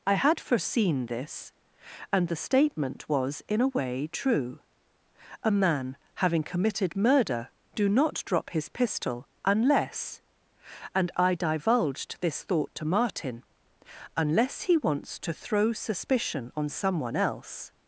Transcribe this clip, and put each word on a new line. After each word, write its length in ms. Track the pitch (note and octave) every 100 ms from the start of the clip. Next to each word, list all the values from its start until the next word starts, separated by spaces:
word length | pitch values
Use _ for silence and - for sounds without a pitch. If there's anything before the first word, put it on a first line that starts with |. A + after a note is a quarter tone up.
I 100 | -
had 240 | G3 C#4+ E4
foreseen 640 | - A3 - B3 G3+ C#3
this. 480 | A#2+ A#2 C#3 - - _ _ _ - - -
And 160 | G3 E3+
the 80 |
statement 720 | E3 - C4 D4+ - C3+ - -
was, 320 | C#3+ C3 C#3+ -
in 140 | G#3+
a 60 | C4
way, 400 | D#3 C3 B2+ D3+
true. 480 | - C4+ G3 B2 C#3+ _ _ _ _ _ _ - -
A 80 | A3+
man, 460 | G3+ F#3 D3 B2+ C#3 _
having 280 | - F3+ E3
committed 520 | D3+ F3 G#3 - F#3
murder, 540 | G3 A3 C#4+ G3 A#2 A#2+ _ _
do 140 | - G3+
not 340 | G#3+ D4+ -
drop 260 | - F3 -
his 180 | E3 -
pistol, 580 | - B3 - - A#2+ - _
unless, 760 | - G#3 B3 C4+ C3+ - - - _ _ _ _ - - -
and 180 | F#3+ F3+
I 200 | - F3+
divulged 840 | F3+ E3 D#3 A3 A#3+ D#3+ C3+ - -
this 220 | F3 -
thought 300 | - E3 D3
to 100 | -
Martin, 580 | D#3 F#3+ A#3 - C#3 A#2 _ _ _ _ - - -
unless 480 | - D3+ E3+ C4 -
he 140 | - E4
wants 420 | F3 C#3+ - -
to 140 | -
throw 400 | D#3 - G#3 A3
suspicion 800 | A3 - G3+ - B3+ - C#3+ A#2
on 140 | - D3
someone 460 | - F#3+ F3 B2
else. 560 | C#3+ F3+ A#2 - - - _